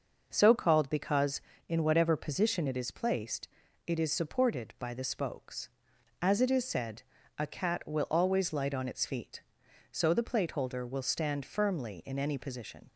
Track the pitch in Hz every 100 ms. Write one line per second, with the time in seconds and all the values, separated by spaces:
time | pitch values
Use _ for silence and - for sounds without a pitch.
0 | _ _ _ - 208 233 175 156 147 151
1 | - 147 143 - - - - 165 156 156
2 | 165 156 - 143 220 - 147 127 123 -
3 | 233 139 107 - - _ _ _ - 160
4 | 160 - 156 - 254 147 107 - 123 120
5 | 131 - 135 - - - - _ _ _
6 | _ _ 180 202 247 262 - 131 117 110
7 | _ _ _ - 151 - 180 170 - 151
8 | - 165 185 190 185 151 139 135 131 -
9 | - 127 - - _ _ _ - _ -
10 | 160 180 226 233 175 - 127 127 123 131
11 | - - 151 143 135 - 208 175 117 90
12 | - 135 139 139 139 123 107 - -